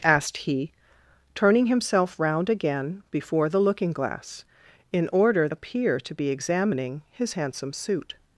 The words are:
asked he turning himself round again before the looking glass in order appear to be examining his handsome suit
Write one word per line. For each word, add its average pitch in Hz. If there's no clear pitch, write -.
asked 151
he 143
turning 226
himself 214
round 160
again 160
before 156
the 190
looking 196
glass -
in 170
order 185
appear 170
to -
be 147
examining 139
his -
handsome 139
suit -